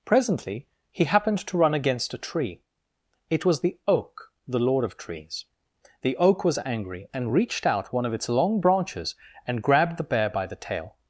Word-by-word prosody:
Presently 190 - +1 0.2
he 175 - +1
happened 210 +6 +3
to 180 - -4
run 160 -3 +5
against 135 -5 0
a - - -14
tree. - - -4 0.7
It 160 +2 0
was 170 -6 +3
the 175 - -1
oak, 445 -2 0 0.2
the 125 -1 -1
lord 130 +2 +2
of 105 -6 -4
trees. 80 -1 -9 0.6
The 130 0 0
oak 185 +2 +4
was 165 - +3
angry 100 -7 -6
and 125 -3 -4
reached 205 - +1
out 100 -1 0
one 125 -1 0
of 115 - -3
its 110 - -4
long 175 - +2
branches 180 - +1 0.3
and 120 -3 -4
grabbed 165 +7 +4
the 165 - -4
bear 115 -7 +1
by 95 -2 -3
the - - -11
tail. - - -8
140 Hz, 190 wpm, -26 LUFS, 115-180 Hz, 0.7 s, run